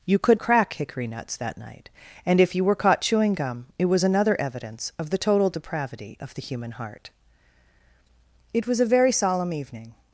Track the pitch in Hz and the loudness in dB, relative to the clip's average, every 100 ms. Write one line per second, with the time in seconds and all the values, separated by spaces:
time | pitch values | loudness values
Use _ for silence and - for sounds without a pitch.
0 | - 190 - 226 - 233 202 - 147 - | 2 2 4 4 4 2 2 -4 -8 -6
1 | 117 113 - - 117 - 113 - - _ | -8 -8 -10 -8 -8 -8 -14 -16 -20 _
2 | - - - 185 180 180 185 196 202 170 | -20 -8 2 4 4 4 0 2 4 2
3 | - 220 214 185 135 120 123 - 180 185 | 2 2 2 0 -4 -6 -12 -2 0 2
4 | 190 190 208 202 139 123 110 110 - - | 4 2 2 0 -2 -6 -12 -12 -12 -8
5 | 156 185 214 202 190 165 - 160 139 107 | -4 -2 2 2 2 -2 -6 -6 -6 -10
6 | 104 110 - - - 123 117 113 110 - | -14 -14 -12 -12 -10 -8 -8 -10 -12 -12
7 | - _ _ _ _ _ _ _ _ _ | -20 _ _ _ _ _ _ _ _ _
8 | _ _ _ _ _ 233 226 233 233 254 | _ _ _ _ _ -4 0 0 4 4
9 | 254 226 196 185 180 156 139 117 113 113 | 4 2 0 0 -2 -4 -8 -12 -16 -20
10 | _ | _